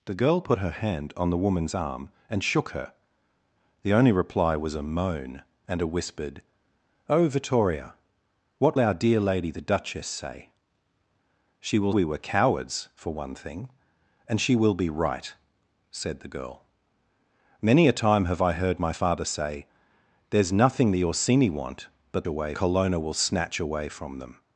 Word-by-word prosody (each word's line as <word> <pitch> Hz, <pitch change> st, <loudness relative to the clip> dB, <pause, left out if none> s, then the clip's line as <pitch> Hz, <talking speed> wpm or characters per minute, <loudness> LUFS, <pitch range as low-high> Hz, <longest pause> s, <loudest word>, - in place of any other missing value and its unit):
The 100 Hz, -, -6 dB
girl 155 Hz, -, +3 dB
put 125 Hz, -8 st, +1 dB
her 95 Hz, +2 st, -5 dB
hand 80 Hz, -10 st, -4 dB
on 90 Hz, -1 st, -1 dB
the 85 Hz, 0 st, 0 dB
woman's 90 Hz, -5 st, 0 dB
arm 65 Hz, +2 st, -6 dB, 0.2 s
and -, -, -3 dB
shook -, -, +1 dB
her. -, -, -9 dB, 0.9 s
The 100 Hz, -, +1 dB
only 125 Hz, +3 st, +7 dB
reply 90 Hz, -3 st, +1 dB
was 75 Hz, 0 st, -4 dB
a 75 Hz, -, -5 dB
moan 75 Hz, -4 st, -5 dB, 0.2 s
and 90 Hz, -, -4 dB
a 85 Hz, -, -1 dB
whispered, 85 Hz, +2 st, -6 dB, 0.7 s
"Oh, 165 Hz, +3 st, +5 dB
Vittoria, 115 Hz, -, 0 dB, 0.6 s
what -, -, +3 dB
our -, -, +4 dB
dear 115 Hz, -1 st, +3 dB
lady 95 Hz, -4 st, 0 dB
the -, -, -11 dB
Duchess -, -, -3 dB
say?" -, -, -9 dB, 1.1 s
"She 110 Hz, -, 0 dB
will 100 Hz, +1 st, +1 dB
we 100 Hz, -1 st, +3 dB
were 75 Hz, -3 st, -5 dB
cowards -, -, +1 dB
for 85 Hz, -, -8 dB
one 70 Hz, -4 st, -9 dB
thing, 130 Hz, -, -12 dB, 0.6 s
and 110 Hz, -3 st, -1 dB
she 125 Hz, +1 st, +4 dB
will 110 Hz, -2 st, +4 dB
be 90 Hz, -1 st, -1 dB
right," 80 Hz, +1 st, -3 dB, 0.6 s
said -, -, -7 dB
the -, -, -16 dB
girl. -, -, -11 dB, 1.0 s
"Many 145 Hz, +10 st, +7 dB
a 120 Hz, -, +6 dB
time 105 Hz, -4 st, +3 dB
have 90 Hz, 0 st, -2 dB
I 90 Hz, -1 st, +4 dB
heard 90 Hz, +2 st, -1 dB
my 85 Hz, -2 st, -1 dB
father 80 Hz, -, -1 dB
say, 75 Hz, -1 st, -4 dB, 0.6 s
'There's 100 Hz, -3 st, +3 dB
nothing 125 Hz, 0 st, +4 dB
the 90 Hz, -1 st, +1 dB
Orsini 125 Hz, +7 st, +3 dB
want 70 Hz, -4 st, -9 dB, 0.2 s
but -, -, -4 dB
away 75 Hz, 0 st, -4 dB
Colonna 90 Hz, -1 st, +1 dB
will 80 Hz, 0 st, -5 dB
snatch -, -, 0 dB
away 75 Hz, -1 st, -4 dB
from 70 Hz, -1 st, -11 dB
them.' 65 Hz, -1 st, -16 dB
90 Hz, 165 wpm, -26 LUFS, 80-110 Hz, 1.1 s, only